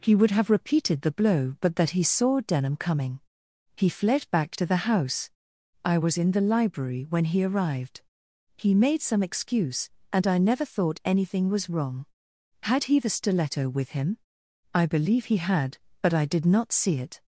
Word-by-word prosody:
He 215 -2 +5
would 220 +1 +5
have 215 +1 +1
repeated 215 - +2
the 155 - +1
blow 145 -8 +1
but 180 -3 +1
that 175 -4 +2
he 180 +1 0
saw 250 - +3
Denham 145 - -1
coming. 140 -5 -3 0.6
He 195 - +2
fled 225 - 0
back 160 -1 0
to 180 - -1
the 185 +5 0
house. 160 - 0 0.6
I 170 -1 +2
was 165 0 0
in 175 +2 +2
the 205 +2 +1
library 170 - 0
when 170 -1 +1
he 190 +4 +1
arrived. 170 -10 -3 0.6
He 205 -2 +2
made 280 +10 +3
some 215 -4 +1
excuse, 185 - -2 0.2
and 190 0 +1
I 185 -2 +2
never 240 +10 +2
thought 175 - -3
anything 190 0 0
was 200 -2 -1
wrong." 140 -5 -4 0.6
"Had 255 +6 +1
he 285 +2 +4
the 240 -5 -2
stiletto 160 -10 -1
with 135 0 -4
him?" 155 +8 -3 0.6
"I 170 -1 +4
believe 170 +10 +1
he 225 - +2
had, 170 -7 -1 0.2
but 180 -2 +2
I 155 -2 +2
did 165 +3 -1
not 215 +6 +3
see 185 - +3
it. 125 -2 -8
180 Hz, 185 wpm, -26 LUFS, 155-210 Hz, 0.6 s, He